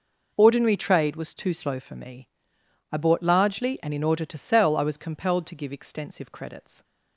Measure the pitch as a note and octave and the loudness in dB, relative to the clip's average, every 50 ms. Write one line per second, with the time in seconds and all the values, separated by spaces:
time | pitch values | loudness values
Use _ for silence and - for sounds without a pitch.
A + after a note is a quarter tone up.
0 | _ _ _ _ _ _ _ - G#3 A3+ A3+ A#3+ A#3 A3+ G#3 F#3+ - - F#3+ E3 | _ _ _ _ _ _ _ 6 6 8 8 6 2 2 0 0 2 2 2 4
1 | D3+ D3+ D3 D#3 D#3+ - - - - F#3+ E3 - - C#3+ C3 C3 - - C3+ B2 | 4 0 -4 -6 -10 -10 -10 -6 -4 -4 -4 -4 -4 -6 -6 -6 -10 -12 -14 -14
2 | A#2+ B2 B2+ B2+ C3 _ _ _ _ _ _ _ _ _ _ _ _ _ - D3+ | -12 -14 -16 -18 -20 _ _ _ _ _ _ _ _ _ _ _ _ _ -6 0
3 | C#3+ E3 E3 - F3 E3+ F3 F#3 G3+ G#3 G3 - B3 B3+ C4 - - D3 D3 C#3+ | 2 2 2 2 4 2 4 4 4 2 0 -2 -4 -4 -4 -4 -6 -6 -4 -2
4 | D3+ D#3 D#3+ D#3+ E3 - - D3 - - A3+ A3+ G3+ D#3 D3+ D3+ D3 D3+ D3 - | 0 0 0 0 -2 -8 -8 -14 -4 2 4 4 4 4 2 0 0 -2 -4 -6
5 | - E3 D#3 - - F#3 F3+ F3+ E3 - D#3+ C#3+ D3 C3 C#3 - - - - D#3+ | -8 -10 -10 -4 -2 -2 -2 -2 -2 -6 -10 -10 -10 -10 -10 -12 -14 -12 -10 -10
6 | D3 - - - C3+ _ - - - - - - _ - - - _ _ _ _ | -10 -10 -12 -14 -14 _ -12 -14 -12 -12 -12 -16 _ -20 -20 -20 _ _ _ _
7 | _ _ _ | _ _ _